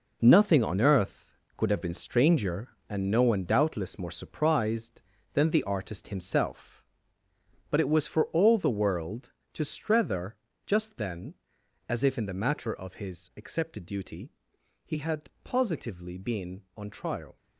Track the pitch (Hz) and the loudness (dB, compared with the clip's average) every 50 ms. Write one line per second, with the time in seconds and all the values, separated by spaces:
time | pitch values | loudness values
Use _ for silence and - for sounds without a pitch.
0 | _ _ _ _ 113 117 151 202 208 - 175 135 110 76 87 95 113 143 147 117 | _ _ _ _ 8 8 8 8 8 6 4 4 4 2 0 2 4 4 4 4
1 | 98 - - - - - _ _ _ _ _ - 113 101 104 87 - 85 87 - | 2 0 -6 -20 -20 -20 _ _ _ _ _ -4 0 0 0 0 0 -4 -4 -4
2 | - - - 120 135 165 175 139 104 90 85 95 123 - _ _ _ _ 107 98 | -6 -2 2 2 4 4 4 2 0 -2 -4 -4 -8 -10 _ _ _ _ -4 -2
3 | 95 98 104 117 127 123 107 98 90 90 107 120 151 156 - - 95 - - - | 0 2 2 4 4 4 2 0 0 2 2 2 2 2 0 -4 -4 -4 -4 -6
4 | 92 85 - - - - - - 151 160 160 127 110 110 113 110 - - _ - | -6 -6 -6 -8 -10 -12 -6 -2 0 2 2 2 0 0 -2 -4 -6 -12 _ -20
5 | _ _ _ _ _ _ _ 139 151 160 151 156 - 101 101 95 - - 107 - | _ _ _ _ _ _ _ 0 0 2 2 0 0 0 -4 -4 -4 -6 -8 -8
6 | - - 101 92 - - - 147 113 69 62 - - - - _ _ _ _ _ | -6 -6 -8 -6 -6 -2 0 0 0 -2 -6 -14 -20 -20 -20 _ _ _ _ _
7 | _ _ _ _ _ _ _ _ _ _ _ _ _ _ - 151 151 135 156 156 | _ _ _ _ _ _ _ _ _ _ _ _ _ _ 0 0 2 2 2 2
8 | 147 - - 160 151 - - 165 196 220 233 202 180 147 110 101 104 101 92 87 | 0 0 0 0 0 2 2 4 4 4 4 4 2 0 0 2 2 2 2 0
9 | 82 82 104 127 - - _ _ _ _ _ - 151 - - - - - 214 233 | -2 -4 -8 -8 -10 -16 _ _ _ _ _ -4 -2 -2 -2 -4 0 0 2 2
10 | 202 127 101 87 90 101 - _ _ _ _ _ _ - 190 220 - - _ - | 2 0 -2 -4 -4 -8 -10 _ _ _ _ _ _ 0 0 0 0 -2 _ -6
11 | 110 92 87 85 95 143 - _ _ _ _ _ _ _ _ _ _ - 123 117 | -6 -4 -4 -6 -10 -10 -12 _ _ _ _ _ _ _ _ _ _ -4 -2 2
12 | 131 139 131 127 110 95 92 95 104 127 151 - - 117 - - 95 95 - - | 2 0 0 0 -4 -2 -2 -2 0 0 -2 -2 -4 -6 -6 -6 -8 -12 -8 -8
13 | 104 95 90 - - - _ 104 - - - 160 160 160 - 101 87 85 101 98 | -8 -8 -6 -8 -10 -12 _ -14 -14 -6 -4 -4 -4 -4 -8 -12 -8 -4 -6 -6
14 | 95 - - 85 113 - _ _ _ _ _ _ _ _ _ _ _ _ 156 151 | -6 -6 -12 -12 -14 -14 _ _ _ _ _ _ _ _ _ _ _ _ -8 -6
15 | 135 165 160 156 _ - _ _ _ - - 254 254 202 175 - - 117 92 87 | -4 -4 -4 -4 _ -20 _ _ _ -4 0 0 0 0 -2 -4 -4 -8 -8 -8
16 | 87 90 90 92 98 120 117 101 90 90 92 101 _ _ _ - 104 104 - - | -8 -8 -8 -6 -4 -2 -2 -2 -4 -6 -8 -10 _ _ _ -10 -10 -10 -10 -8
17 | - 170 135 87 78 67 - _ _ _ _ | -6 -4 -4 -6 -8 -14 -20 _ _ _ _